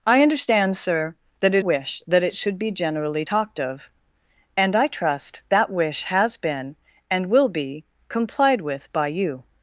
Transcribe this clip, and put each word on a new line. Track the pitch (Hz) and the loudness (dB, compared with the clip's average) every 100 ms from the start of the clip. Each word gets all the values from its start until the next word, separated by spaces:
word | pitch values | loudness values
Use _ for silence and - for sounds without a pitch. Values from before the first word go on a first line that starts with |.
| 220 | 4
"I | 254 | 6
understand, | 294 294 - 214 196 190 | 4 2 2 2 2 0
sir, | - 165 156 - _ _ | 0 0 -2 -8 _ _
that | 196 | 2
it | 196 | 2
wish | 190 143 135 - - | 2 -2 -2 -10 0
that | 175 | 2
it | 170 - | 2 -2
should | 208 190 | -4 -4
be | 220 | -4
generally | 185 165 156 151 151 | -2 -2 -2 -2 -4
talked | 156 214 214 - | -2 -2 -2 -6
of." | 131 135 - _ _ _ _ _ _ - | -6 -8 -18 _ _ _ _ _ _ -2
"And | 190 | 2
I | 208 294 | 2 0
trust | - 165 139 - - _ | 0 -2 0 -4 -6 _
that | 196 226 | 0 2
wish | 185 156 143 | 0 -2 -2
has | - 190 226 - | -2 0 2 0
been, | 160 139 135 147 _ _ _ | -2 -4 -8 -14 _ _ _
and | 185 185 | -4 2
will | 240 269 | 4 4
be | 165 135 147 _ _ _ | -2 -8 -10 _ _ _
complied | 233 233 - 277 247 | -4 -4 2 2 2
with | 151 139 - | -2 -8 -6
by | 156 147 | -4 -2
you." | 165 185 131 - _ | -2 -4 -6 -14 _